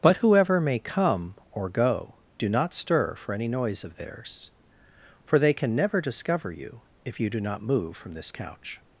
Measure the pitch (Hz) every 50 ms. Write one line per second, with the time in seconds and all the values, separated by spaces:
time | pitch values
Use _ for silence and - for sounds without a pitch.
0 | - 160 185 - - 226 208 196 190 190 185 180 160 147 127 113 - - - 196
1 | 196 165 107 90 85 87 95 - - _ - 107 95 92 95 120 120 127 113 90
2 | 82 - - _ _ _ _ - - 101 104 123 156 175 - - - - 170 147
3 | 101 78 80 - - - 101 101 117 117 120 131 127 110 98 - - 85 80 -
4 | - - - - - - - - - - _ _ _ _ _ _ - - _ -
5 | - - - _ _ - - 143 143 151 147 - 156 120 110 131 180 208 - 190
6 | 156 135 113 - - - 170 170 - 92 82 78 67 - - 117 _ _ _ _
7 | _ 120 - - 113 104 110 113 101 104 101 - 101 113 139 117 87 82 85 -
8 | - 95 80 80 78 - - - 104 80 - - - - - - _ _ _ _